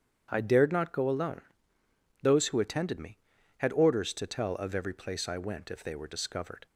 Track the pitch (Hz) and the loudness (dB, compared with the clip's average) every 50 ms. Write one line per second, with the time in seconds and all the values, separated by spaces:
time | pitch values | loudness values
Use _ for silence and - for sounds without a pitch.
0 | _ _ _ _ _ - - 110 113 107 123 127 143 147 175 175 170 - - - | _ _ _ _ _ -4 -4 -4 2 6 6 6 6 6 4 -2 -2 -2 -2 -2
1 | 131 131 135 135 165 160 - - _ _ _ _ _ _ _ _ _ _ _ _ | 0 0 0 -2 -2 -4 -6 -10 _ _ _ _ _ _ _ _ _ _ _ _
2 | _ _ _ _ - 135 139 151 147 - - 117 104 - - 147 - - 90 82 | _ _ _ _ 4 4 4 4 4 2 0 0 0 0 -2 -4 -4 -4 -6 -8
3 | 80 90 110 _ _ _ _ _ _ _ _ _ - 127 - 147 160 160 131 110 | -8 -14 -14 _ _ _ _ _ _ _ _ _ -2 0 4 6 6 6 6 4
4 | 90 - - - 101 - - - 117 98 90 - 98 95 98 95 90 98 90 - | -2 -2 -6 -8 -8 -8 -4 -4 -2 -2 -2 -4 -4 -4 -4 -4 -4 -4 -8 -8
5 | - 98 92 90 - - 87 90 90 104 101 78 - - - - - 85 78 73 | -8 -8 -6 -6 -6 -6 -6 -6 -6 -6 -8 -8 -10 -12 -12 -10 -8 -10 -8 -8
6 | 76 - - 80 - - - 92 87 - - - - _ _ | -10 -10 -8 -8 -8 -6 -6 -8 -8 -8 -12 -18 -18 _ _